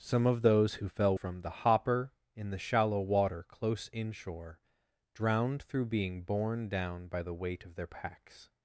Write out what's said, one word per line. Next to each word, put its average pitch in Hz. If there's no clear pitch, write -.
Some 120
of 123
those 107
who 101
fell 98
from 90
the 85
hopper 123
in 104
the 95
shallow 110
water 95
close -
inshore 92
drowned 113
through 127
being 95
borne 110
down 90
by 87
the 87
weight 90
of 87
their 85
packs. -